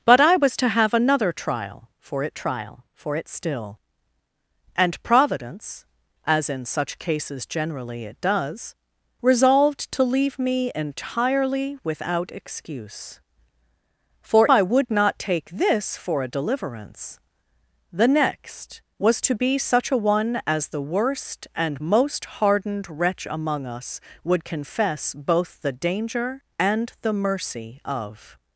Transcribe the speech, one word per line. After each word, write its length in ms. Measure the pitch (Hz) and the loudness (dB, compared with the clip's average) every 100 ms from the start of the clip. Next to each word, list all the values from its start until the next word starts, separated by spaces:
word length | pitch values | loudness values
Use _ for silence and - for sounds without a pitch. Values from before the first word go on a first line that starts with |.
But 160 | - 247 | 8 8
I 160 | 302 | 8
was 220 | 359 269 - | 6 2 2
to 120 | 247 | 0
have 240 | 208 220 | 2 2
another 380 | 233 240 277 190 | 2 2 2 0
trial 580 | - - 123 101 - 110 _ | -2 -4 -2 -4 -10 -20 _
for 240 | - 143 | -8 -4
it 120 | 143 | -4
trial 540 | - 165 123 104 - _ | -4 -4 -4 -8 -14 _
for 220 | _ 151 147 | _ -6 -6
it 120 | - | -6
still; 520 | - 170 135 107 107 _ _ _ _ _ _ _ _ _ - | -8 -4 -4 -6 -14 _ _ _ _ _ _ _ _ _ 0
and 260 | 180 - | 0 0
Providence, 840 | - 233 277 151 120 185 - - _ _ _ _ - | 4 4 4 0 -6 -12 -16 -18 _ _ _ _ 0
as 240 | 156 151 | 0 0
in 160 | 135 120 | -6 -4
such 320 | - 143 - | -4 -4 -6
cases 480 | - 151 - 135 - | -4 -4 -4 -8 -6
generally 580 | 165 156 143 120 117 | -4 -4 -6 -8 -8
it 160 | 110 - | -10 -4
does, 540 | 180 202 143 208 - _ _ _ _ _ | 0 0 -2 -6 -14 _ _ _ _ _
resolved 680 | 247 247 254 269 294 285 - | 2 6 6 6 4 0 -8
to 100 | - | 0
leave 360 | 254 262 277 - | 2 2 0 0
me 320 | 254 254 247 | -2 0 -2
entirely 1040 | - 151 - - - 247 277 269 269 277 277 | -2 -6 -6 -8 -2 0 2 0 -2 -4 -4
without 480 | 165 151 - 175 180 | -6 -4 -2 -2 -2
excuse; 920 | - - - - 135 107 - - - _ _ _ _ _ _ _ _ _ _ | -10 -12 -14 -8 -8 -8 -14 -16 -18 _ _ _ _ _ _ _ _ _ _
for 260 | - 220 226 | 4 6 8
I 140 | 247 | 6
would 300 | 185 247 269 | 6 2 2
not 260 | 208 208 - | 2 2 0
take 320 | - 175 - | -2 -2 -4
this 480 | 185 392 220 - - | -2 0 0 -2 -10
for 240 | - 151 | -4 -2
a 140 | 127 | -2
deliverance, 840 | 139 151 180 160 113 101 - - - _ _ _ _ _ _ _ | -4 -2 -4 -6 -10 -14 -14 -16 -16 _ _ _ _ _ _ _
the 160 | 170 240 | 2 4
next 760 | 294 247 - - - - - _ _ | 4 2 -2 -18 -18 -18 -20 _ _
was 220 | 208 233 | 2 2
to 120 | - | -2
be 240 | 226 254 269 | 0 0 0
such 340 | - 247 - | 2 0 2
a 60 | 254 | 0
one 460 | 208 208 226 233 | 2 2 0 -2
as 220 | - 156 - | -2 -2 -2
the 160 | 147 | -6
worst 640 | 143 180 240 277 - - - | -2 0 0 -4 -10 -16 -10
and 260 | - 165 139 | -4 -4 -2
most 460 | 151 214 285 - | 2 4 2 -2
hardened 640 | - - 202 202 208 202 190 | -12 0 2 2 0 -6 -8
wretch 360 | 151 175 185 - | -2 -2 -2 -8
among 340 | 156 156 147 | -4 -2 -4
us 360 | 131 120 - - - - | -4 -8 -10 -14 -16 -10
would 180 | 165 180 | 0 0
confess 720 | - 156 143 - 202 151 - | 0 -8 -6 -2 -2 -2 -8
both 460 | 147 143 165 180 _ | -6 0 0 0 _
the 100 | 147 | -6
danger 720 | 131 170 196 226 240 240 269 _ - | -2 -2 -2 -4 -4 -4 -8 _ -2
and 320 | 190 214 233 _ | 0 0 -2 _
the 100 | 226 | -2
mercy 680 | 208 196 196 - 117 113 131 | 0 -2 -2 -6 -10 -12 -12
of. 520 | - 135 104 110 - - _ | -6 -4 -6 -10 -20 -20 _